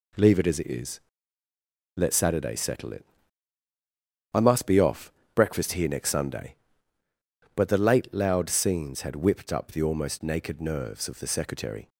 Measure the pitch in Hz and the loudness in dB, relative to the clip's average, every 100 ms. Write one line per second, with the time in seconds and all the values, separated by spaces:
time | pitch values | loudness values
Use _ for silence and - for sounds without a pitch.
0 | _ - 104 92 87 76 69 60 62 - | _ 4 6 6 2 -2 -6 -8 -8 -14
1 | _ _ _ _ _ _ _ _ _ - | _ _ _ _ _ _ _ _ _ -2
2 | 87 - 87 80 65 57 - 62 60 50 | 0 2 2 0 -4 -6 -6 -6 -10 -12
3 | _ _ _ _ _ _ _ _ _ _ | _ _ _ _ _ _ _ _ _ _
4 | _ _ _ 107 117 123 - 95 82 62 | _ _ _ 4 4 4 4 4 4 0
5 | - _ _ - 107 - 82 90 80 69 | -16 _ _ 2 2 2 -4 -2 -2 -2
6 | - 76 69 57 50 _ _ _ _ _ | -2 -2 -4 -6 -12 _ _ _ _ _
7 | _ _ _ _ _ - 98 98 104 127 | _ _ _ _ _ -2 2 4 4 2
8 | - 98 98 92 82 - - 90 71 67 | 0 -2 0 0 0 -2 0 -2 -4 -8
9 | 73 71 90 - - 67 - 78 78 78 | -8 0 0 0 -4 -6 -6 -2 -2 -2
10 | 71 - 78 80 - 71 80 76 58 50 | -4 -6 -4 -4 -6 -8 -6 -4 -6 -8
11 | - 62 - - 78 - 58 53 - | -10 -8 -6 -6 -6 -8 -8 -10 -14